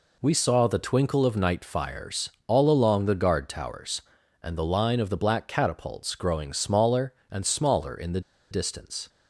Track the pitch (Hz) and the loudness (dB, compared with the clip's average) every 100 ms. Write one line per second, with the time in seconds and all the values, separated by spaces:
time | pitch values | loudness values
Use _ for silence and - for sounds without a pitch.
0 | _ _ 135 160 - 123 120 98 - 127 | _ _ 0 2 4 4 4 2 0 2
1 | 139 143 127 107 90 87 - 80 67 - | 2 2 2 2 0 0 -4 -6 -6 -8
2 | - - - _ - 120 147 147 113 101 | -8 -8 -8 _ 0 4 6 4 4 4
3 | 101 95 92 78 69 82 64 50 - - | 2 2 2 2 -2 -10 -10 -10 -10 -10
4 | _ _ _ _ - 82 80 95 117 120 | _ _ _ _ -8 -4 0 0 2 0
5 | 101 92 104 110 - - 123 80 - - | -2 0 0 0 -2 -2 -2 -2 -10 -10
6 | - - 90 80 73 - - 101 113 123 | -10 -4 -2 -2 -4 -6 0 2 4 2
7 | 135 _ _ 101 - - 147 104 71 - | -2 _ _ -6 -4 0 2 0 -2 -8
8 | 85 92 - _ _ - - - - - | -4 -6 -6 _ _ -6 -6 -8 -14 -14
9 | - _ | -14 _